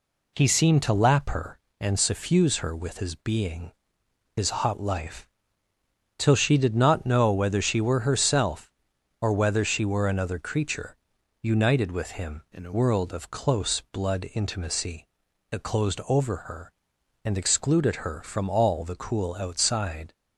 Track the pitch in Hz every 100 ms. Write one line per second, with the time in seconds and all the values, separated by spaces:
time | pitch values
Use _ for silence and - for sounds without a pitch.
0 | _ _ _ - 135 - 160 156 - 101
1 | 117 143 - 85 82 - _ _ 101 98
2 | - - - 175 165 - 82 82 85 -
3 | 92 78 - 110 95 80 87 _ _ _
4 | _ _ _ - 98 - 120 104 101 90
5 | 80 - - _ _ _ _ _ _ _
6 | _ - - 143 - 147 131 110 131 160
7 | 127 123 113 98 101 101 - 117 110 127
8 | 123 127 - 143 104 76 - _ _ _
9 | _ _ 113 101 104 104 110 - 104 101
10 | 101 95 92 90 - 151 151 - - -
11 | _ _ _ _ 113 110 110 135 95 87
12 | - - 82 80 _ - 87 101 127 104
13 | 90 87 - - - 117 87 - _ -
14 | 95 95 - 113 101 92 85 - 90 82
15 | _ _ _ _ _ 110 - 110 104 -
16 | - 135 127 90 - 82 82 _ _ _
17 | _ _ 110 95 - - 135 165 139 -
18 | - 73 - 107 95 101 113 80 82 90
19 | - 113 90 90 92 87 - 113 98 80
20 | 80 _ _